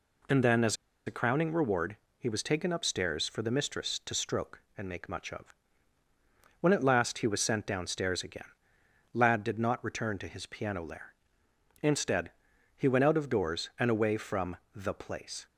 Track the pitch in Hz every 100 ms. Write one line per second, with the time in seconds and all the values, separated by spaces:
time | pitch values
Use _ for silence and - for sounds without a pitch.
0 | _ _ - 135 123 117 113 - _ _
1 | - - 120 139 165 165 135 92 87 104
2 | _ _ 127 107 - 151 175 170 - -
3 | 90 76 - - 110 131 143 - - -
4 | - 113 - 113 - - _ - 95 87
5 | - 90 - - - _ _ _ _ _
6 | _ _ _ _ _ _ 170 190 131 123
7 | 117 - 117 101 - 110 - 95 85 -
8 | 92 90 92 - - _ _ _ _ _
9 | _ 117 120 113 104 104 117 120 113 -
10 | 113 98 85 98 - - 107 98 78 -
11 | - _ _ _ _ _ _ _ 151 143
12 | - 98 82 _ _ _ _ _ 139 127
13 | 139 160 139 117 82 85 - - 120 110
14 | 110 107 - 104 90 87 _ 107 95 87
15 | - 78 - - -